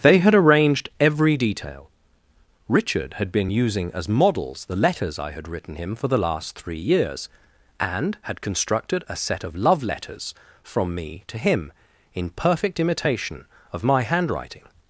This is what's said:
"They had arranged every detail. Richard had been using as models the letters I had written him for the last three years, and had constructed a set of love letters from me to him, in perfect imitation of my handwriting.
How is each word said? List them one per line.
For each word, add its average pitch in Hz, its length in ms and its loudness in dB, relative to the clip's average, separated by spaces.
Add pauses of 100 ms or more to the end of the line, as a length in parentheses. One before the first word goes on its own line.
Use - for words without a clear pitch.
"They 175 160 10
had 190 160 6
arranged 151 560 6 (100)
every 151 380 2
detail. 76 520 -4 (760)
Richard 107 480 -2
had 95 160 -4
been 95 200 0
using 104 440 0
as 90 140 -6
models 107 580 0
the 92 100 -6
letters 107 440 -2
I 73 120 -6
had 78 160 -12
written 80 280 -10
him 87 200 -6
for 135 120 -4
the 127 100 2
last 82 380 -2
three 82 220 -10
years, 98 500 -2 (520)
and 98 420 -2
had - 220 -10
constructed 110 680 -2
a 95 80 -8
set - 280 -6
of 82 120 -10
love 143 260 2
letters - 520 -8 (280)
from 90 320 -2
me 82 340 -8
to 113 100 -12
him, 110 340 0 (420)
in 87 160 -4
perfect 175 480 0
imitation 165 680 -2 (260)
of - 120 -6
my 131 180 4
handwriting. 113 640 -4 (260)